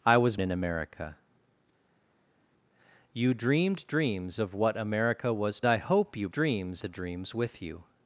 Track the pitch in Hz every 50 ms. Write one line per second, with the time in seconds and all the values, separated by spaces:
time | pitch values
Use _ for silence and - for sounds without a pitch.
0 | _ 117 117 123 120 123 107 98 95 92 90 90 90 87 85 82 76 _ - -
1 | 85 78 78 _ _ _ _ _ _ _ _ _ _ _ _ _ _ _ _ _
2 | _ _ _ _ _ _ _ _ _ _ _ _ _ _ _ _ _ _ _ _
3 | _ _ _ 117 120 127 127 113 113 123 143 160 180 190 196 160 - - 143 156
4 | 160 127 104 92 90 90 82 113 110 92 98 98 110 113 107 110 107 107 107 107
5 | 113 117 120 - - 123 117 104 104 104 104 - - 120 117 104 - - 185 202
6 | 202 - - 107 101 92 - 143 156 156 120 101 92 90 92 90 - 95 85 95
7 | 90 87 87 90 92 - - 113 120 113 - - 95 82 80 87 90 _ _ _
8 | _